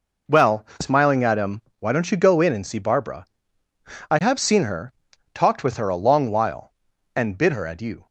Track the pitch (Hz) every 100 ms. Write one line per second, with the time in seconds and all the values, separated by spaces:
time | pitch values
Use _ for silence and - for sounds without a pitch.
0 | _ _ - 151 123 107 - - - 139
1 | 147 135 120 104 98 104 _ _ 107 139
2 | 175 185 190 170 170 107 95 110 104 117
3 | - 67 - _ _ _ _ _ - -
4 | - 156 202 269 - 214 117 85 123 _
5 | _ _ _ - 185 226 135 - 101 90
6 | 110 147 127 104 110 64 - _ _ _
7 | _ 135 113 95 175 123 80 87 113 90
8 | _